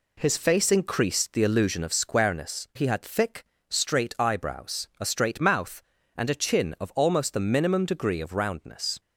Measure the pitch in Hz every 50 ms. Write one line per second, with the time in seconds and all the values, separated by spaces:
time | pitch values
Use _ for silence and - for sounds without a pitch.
0 | _ _ _ - - 147 - - - 165 170 202 - - 196 196 180 - - -
1 | 120 92 - - - - - 113 107 104 107 113 107 95 - 90 82 82 - -
2 | - - - 117 110 104 90 78 76 - - - - _ _ - 147 131 110 104
3 | - - - - 226 220 _ - - _ _ _ _ _ - - - - 151 135
4 | 117 117 - - 120 117 110 90 78 73 65 67 62 - - - - _ _ _
5 | 101 - - - 123 113 - - 151 190 190 110 87 - - - _ _ _ _
6 | _ _ _ - 117 131 143 - - - - 185 110 82 - _ 98 - - -
7 | 143 170 180 156 131 - - 107 98 101 117 143 160 175 185 185 185 175 185 -
8 | - 110 90 80 80 78 90 98 101 104 90 76 _ - - - - - - -
9 | _ _ _